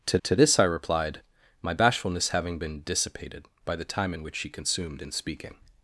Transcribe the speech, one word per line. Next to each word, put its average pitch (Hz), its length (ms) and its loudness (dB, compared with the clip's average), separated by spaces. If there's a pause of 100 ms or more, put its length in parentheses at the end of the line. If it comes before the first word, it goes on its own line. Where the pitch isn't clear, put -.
To - 180 2
to 113 100 2
this 139 260 8
I 101 40 8
replied, 82 580 0 (400)
my 87 120 -2
bashfulness 98 560 2
having 85 280 0
been 78 240 -6
dissipated - 640 -6 (200)
by 85 100 0
the 82 100 -6
time 95 280 -2
in 82 120 -6
which 76 140 -10
she - 120 -8
consumed 78 520 -4
in 76 100 -12
speaking. - 460 -8 (260)